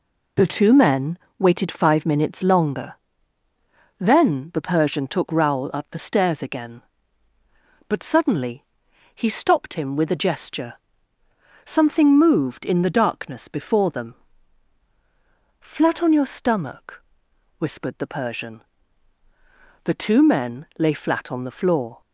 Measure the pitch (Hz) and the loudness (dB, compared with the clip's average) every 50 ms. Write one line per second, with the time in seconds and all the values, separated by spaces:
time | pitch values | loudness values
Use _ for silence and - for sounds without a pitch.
0 | _ _ _ _ _ _ _ - 196 - - - 208 208 254 285 240 156 135 135 | _ _ _ _ _ _ _ 0 0 0 2 2 4 6 6 6 6 4 2 0
1 | 135 147 170 _ _ _ _ _ 185 180 175 - - 165 - - 180 160 156 156 | -2 -6 -8 _ _ _ _ _ 2 2 2 2 -2 -6 -2 0 2 2 2 2
2 | - 165 147 147 156 - - - 185 185 185 180 160 147 135 131 135 143 - _ | 2 0 0 0 0 -2 -4 -4 0 2 2 2 2 0 -4 -6 -10 -12 -16 _
3 | _ _ _ _ _ _ _ _ _ _ _ _ _ _ _ _ _ _ _ _ | _ _ _ _ _ _ _ _ _ _ _ _ _ _ _ _ _ _ _ _
4 | 185 190 262 330 330 214 147 131 135 170 - 160 - - 175 165 151 147 - 156 | 2 4 4 6 4 4 0 -2 -6 -6 -6 -6 -4 0 0 0 0 0 0 -4
5 | 135 - - 190 - - 160 165 160 147 143 131 131 - - 139 - _ - 165 | -6 -2 -2 -4 -4 -2 0 0 0 0 0 -2 -6 -6 -8 -10 -10 _ -12 -10
6 | - - - 208 185 180 156 - 143 - - 127 120 120 120 110 _ _ _ _ | -10 -2 0 0 0 0 -2 -4 -6 -10 -10 -12 -12 -14 -16 -20 _ _ _ _
7 | _ _ _ _ _ _ _ _ _ _ _ _ _ _ _ _ _ _ 214 202 | _ _ _ _ _ _ _ _ _ _ _ _ _ _ _ _ _ _ -6 -6
8 | - - - 320 320 - 214 143 123 123 117 131 _ _ _ _ _ _ _ _ | -4 0 0 2 2 2 0 0 -2 -6 -8 -10 _ _ _ _ _ _ _ _
9 | _ _ _ - - 220 - - - - 359 - - - - 170 147 135 139 147 | _ _ _ -4 -4 -4 -2 0 2 2 2 2 0 -8 -8 -8 -6 -4 -2 -2
10 | 160 151 185 147 - 185 151 - - - - - 127 120 - _ _ _ _ _ | 0 -2 -2 -2 -2 -4 -4 -4 -8 -10 -10 -10 -12 -12 -14 _ _ _ _ _
11 | _ _ _ _ _ _ _ _ _ _ _ _ _ - - 320 311 294 - - | _ _ _ _ _ _ _ _ _ _ _ _ _ -4 0 2 2 2 4 4
12 | - 285 277 285 320 339 277 165 135 127 120 - - - 180 175 180 185 165 233 | 4 6 6 6 6 4 4 2 0 -2 -6 -8 -4 -2 0 0 0 2 2 2
13 | 220 185 - _ - - 135 120 - - - 147 - - 233 208 196 170 - 127 | 2 2 -2 _ -12 -14 -12 -14 -14 -10 -10 -10 -4 0 0 0 0 0 -2 -6
14 | 117 113 113 _ _ _ _ _ _ _ _ _ _ _ _ _ _ _ _ _ | -10 -10 -14 _ _ _ _ _ _ _ _ _ _ _ _ _ _ _ _ _
15 | _ _ _ _ _ _ _ _ _ _ _ _ _ - - - 311 330 330 - | _ _ _ _ _ _ _ _ _ _ _ _ _ -18 -2 2 2 2 2 0
16 | 339 330 311 302 277 - - - _ 247 226 202 151 120 - - _ - - - | 2 2 2 2 2 0 -4 -4 _ -2 -2 -2 -4 -8 -12 -16 _ -20 -20 -20
17 | _ _ _ _ _ _ _ _ _ _ _ _ 165 139 - - - 131 123 _ | _ _ _ _ _ _ _ _ _ _ _ _ -6 -6 -6 -6 -8 -8 -6 _
18 | 139 - - 156 131 120 113 - - 113 110 113 _ _ _ _ _ _ _ _ | -10 -8 -6 -8 -6 -6 -8 -8 -12 -12 -16 -20 _ _ _ _ _ _ _ _
19 | _ _ _ _ _ _ _ _ _ _ _ _ _ _ _ _ _ - 165 - | _ _ _ _ _ _ _ _ _ _ _ _ _ _ _ _ _ -6 -4 -4
20 | - - 214 262 311 311 226 147 123 120 117 127 160 _ _ - 160 160 147 - | -2 2 4 4 6 4 4 2 -2 -6 -8 -12 -16 _ _ -2 -2 -2 -2 -2
21 | - 170 131 - - - 131 123 127 127 - - - 180 170 147 123 113 120 _ | -4 -4 -4 -4 -4 -8 -8 -8 -8 -10 -8 -2 0 0 0 0 -2 -8 -12 _
22 | _ _ | _ _